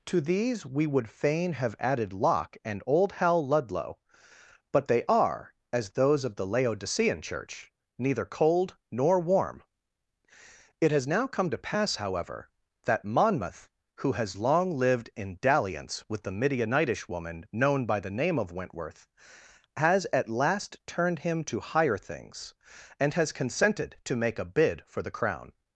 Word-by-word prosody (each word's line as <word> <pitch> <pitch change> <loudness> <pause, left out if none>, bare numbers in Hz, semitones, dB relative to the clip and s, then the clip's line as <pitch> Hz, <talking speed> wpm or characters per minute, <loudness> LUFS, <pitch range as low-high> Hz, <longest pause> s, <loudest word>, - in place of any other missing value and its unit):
To 180 - +1
these 195 - -1
we 145 +3 0
would 135 -7 0
fain 165 - 0
have 120 -6 -3
added 115 -8 0
Locke 95 - +1
and 105 -3 -6
old 195 +3 +4
Hal 170 -4 +3
Ludlow, 150 +3 -1 0.7
but - - +3
they - - +3
are, - - +2 0.2
as 120 -5 -2
those 135 +3 +3
of 115 -6 -6
the 95 - -4
Laodicean 105 -3 +1
Church, - - -9 0.3
neither 135 0 0
cold 175 +3 +2
nor 140 +11 +3
warm. 185 +2 +1 1.2
'It 160 - +5
has 145 -4 +2
now 200 - +1
come 195 -8 -1
to - - -2
pass, 210 -2 0
however, 100 -3 -6 0.4
that - - +1
Monmouth, - - +1 0.3
who - - 0
has 105 -5 -3
long 170 - +2
lived 125 -3 +1
in 95 -3 -9
dalliance - - +1
with 110 -1 -6
the 100 - -6
Midianitish 135 - +1
woman 85 -1 -9
known 135 +3 +2
by 105 -2 +1
the 100 -1 -9
name 155 - +1
of 95 -8 -4
Wentworth, 90 0 -10 0.7
has 165 +6 +4
at - - +2
last 145 - 0
turned 175 -1 0
him 165 +1 -2
to 150 - -4
higher 160 0 +2
things, - - -13 0.4
and 140 +2 +2
has 160 -3 +2
consented 200 - 0
to 140 - -2
make 115 -2 -1
a - - -4
bid 85 - +2
for - - -6
the - - -8
crown. - - -4
140 Hz, 160 wpm, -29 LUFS, 110-170 Hz, 1.2 s, It